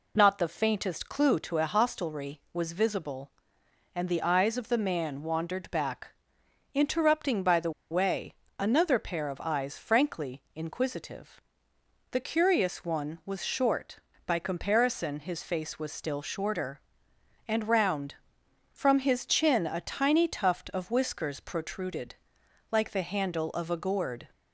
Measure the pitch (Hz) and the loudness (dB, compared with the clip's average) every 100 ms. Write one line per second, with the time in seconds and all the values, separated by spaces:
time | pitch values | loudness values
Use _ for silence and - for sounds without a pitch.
0 | _ 214 202 202 170 - 220 208 196 160 | _ 6 6 6 -4 0 0 0 -4 -6
1 | - - 294 170 - 160 156 208 240 - | -8 2 4 4 0 -2 2 2 0 -2
2 | 165 151 143 147 _ 175 165 170 220 202 | -6 -4 -8 -10 _ -4 -4 0 0 0
3 | 156 131 139 _ _ _ _ _ _ 180 | -6 -10 -12 _ _ _ _ _ _ -6
4 | 180 175 170 180 208 220 220 240 202 175 | -2 0 2 2 2 0 -2 -2 0 -2
5 | 160 139 160 160 170 185 180 170 139 127 | -2 -4 -2 -2 -2 -6 -4 -4 -2 -6
6 | - _ _ _ _ _ _ 277 294 330 | -14 _ _ _ _ _ _ 0 0 4
7 | 311 311 - 214 185 170 165 156 _ 170 | 4 2 0 0 2 2 2 -6 _ 0
8 | 190 147 - _ _ - 202 269 339 233 | 0 0 -6 _ _ -4 2 2 4 0
9 | - 165 147 135 165 147 139 - - 226 | 0 -4 -4 -4 -2 -2 -2 -8 2 4
10 | 294 - 139 127 _ - 160 - 254 175 | 4 0 -8 -8 _ -8 -8 -2 -2 -2
11 | - - - - _ _ _ _ _ _ | -10 -12 -14 -20 _ _ _ _ _ _
12 | _ 262 - 320 359 339 180 - 170 160 | _ -4 0 2 4 4 2 -2 -2 -2
13 | 147 165 - 196 - - 254 156 - - | -2 -6 -6 -6 -4 0 2 2 -4 -20
14 | _ _ - 170 - 175 - 214 247 - | _ _ -4 -2 -2 -4 2 4 2 0
15 | 156 147 180 170 - 165 160 - 151 - | -4 -4 -6 -8 -4 -4 -4 -8 -8 -6
16 | 156 143 151 - 202 196 135 143 _ _ | -4 -4 -6 -4 -2 -2 -4 -8 _ _
17 | _ _ _ _ - 226 214 226 202 147 | _ _ _ _ -4 -4 2 2 4 0
18 | 143 - _ _ _ _ _ - 277 277 | -4 -12 _ _ _ _ _ 0 4 4
19 | 262 247 - - 311 247 165 170 - - | 4 0 0 2 4 4 2 -4 -6 -2
20 | 277 311 339 - 190 175 - 185 175 240 | 4 4 2 2 0 0 -4 -6 0 0
21 | 254 - 151 139 - 165 160 - 185 160 | 0 -2 -4 -6 -6 -6 -6 -6 -6 -4
22 | 123 - _ _ _ _ _ 220 220 196 | -8 -14 _ _ _ _ _ -2 0 -4
23 | 165 202 190 165 160 - 165 170 185 196 | -2 -2 -2 -2 -2 -4 -4 -2 -2 -2
24 | 147 123 - _ _ | -2 -6 -12 _ _